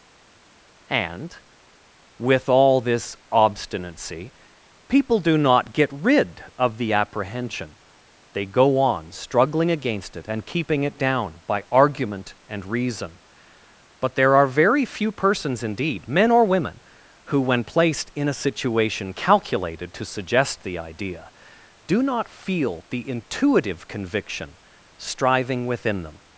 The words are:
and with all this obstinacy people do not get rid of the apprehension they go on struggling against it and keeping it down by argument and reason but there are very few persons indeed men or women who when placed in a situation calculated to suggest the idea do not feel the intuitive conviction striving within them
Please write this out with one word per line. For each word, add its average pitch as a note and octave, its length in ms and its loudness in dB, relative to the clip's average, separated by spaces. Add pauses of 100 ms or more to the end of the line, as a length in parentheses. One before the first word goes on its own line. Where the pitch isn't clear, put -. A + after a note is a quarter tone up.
(880)
and G#2+ 480 -6 (800)
with B2+ 300 2
all C3 320 6
this A#2 360 -2 (140)
obstinacy G2+ 1000 -2 (540)
people B3 320 2
do D#3+ 180 2
not C3 360 4
get D3 200 2
rid E3+ 500 0 (160)
of B2 180 0
the A2+ 160 -2
apprehension G#2 840 -4 (560)
they G2+ 120 -4
go B2+ 320 4
on F#2+ 340 -2
struggling D3+ 600 0
against B2+ 440 -4
it E2 120 -10
and A2 180 -6
keeping D3+ 380 -2
it - 140 -4
down A#2 500 -4
by G2+ 240 -2
argument B2+ 600 2 (140)
and G2+ 180 -8
reason G#2 540 -6 (840)
but C3 140 -2
there C3+ 200 6
are C#3 100 8
very F3 380 2
few G#3+ 260 -4
persons E3 540 -2
indeed A2 420 -4
men F#3 240 2
or A#3 140 6
women F3+ 380 -2 (440)
who C#3+ 140 0
when B2 240 2
placed - 500 0
in D3 140 -4
a C#3 60 -2
situation A2 800 -2
calculated F2+ 800 -2
to - 100 -10
suggest A#2 600 -2
the F2+ 140 -6
idea E2 540 -10 (560)
do A3 140 2
not B3+ 260 -2
feel C3 640 -4
the B2 180 -6
intuitive A#2+ 800 0
conviction F#2 680 -6 (400)
striving B2+ 680 0
within A2+ 360 -4
them D#2 180 -14 (180)